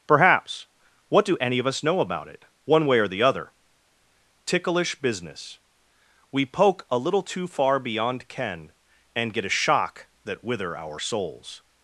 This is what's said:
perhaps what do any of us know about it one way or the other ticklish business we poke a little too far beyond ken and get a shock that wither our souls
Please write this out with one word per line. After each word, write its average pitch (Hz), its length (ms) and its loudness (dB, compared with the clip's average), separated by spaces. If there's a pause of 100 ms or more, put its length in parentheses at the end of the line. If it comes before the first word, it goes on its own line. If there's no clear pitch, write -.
perhaps - 600 4 (420)
what 202 160 4
do 185 120 0
any 123 220 0
of 123 80 -2
us 135 160 -4
know 170 160 0
about 87 280 -4
it - 180 -20 (200)
one 156 200 6
way 131 140 4
or 104 80 4
the 95 160 -2
other 113 300 0 (920)
ticklish 175 560 -2
business 92 580 -8 (720)
we 139 140 -2
poke 190 440 2
a 127 80 0
little 180 260 -2
too 185 260 -8
far 135 320 0
beyond 120 480 -4
ken 87 440 -8 (440)
and 117 180 -2
get 104 120 -2
a 92 40 -6
shock - 580 0 (180)
that 95 180 -8
wither 101 340 -4
our 78 260 -10
souls - 640 -6 (220)